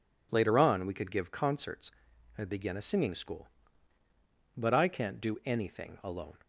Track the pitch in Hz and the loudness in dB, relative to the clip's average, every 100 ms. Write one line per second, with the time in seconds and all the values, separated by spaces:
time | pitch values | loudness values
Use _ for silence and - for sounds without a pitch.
0 | _ _ _ 113 110 117 156 95 92 95 | _ _ _ 2 6 6 6 4 -2 -4
1 | 92 98 87 - 143 147 - - - _ | -2 -2 -4 0 0 0 -6 -10 -12 _
2 | _ - - - 98 98 95 95 - 202 | _ -20 -16 -10 -6 -4 -4 -4 0 2
3 | 123 87 - 85 - _ _ _ _ _ | 0 -2 -8 -10 -12 _ _ _ _ _
4 | _ _ _ _ _ - 113 123 180 - | _ _ _ _ _ -2 4 4 4 0
5 | 104 101 110 107 - 120 95 - 87 - | -6 -2 -4 -4 -2 -2 -2 -8 -12 -10
6 | 98 87 78 - | -8 -8 -10 -14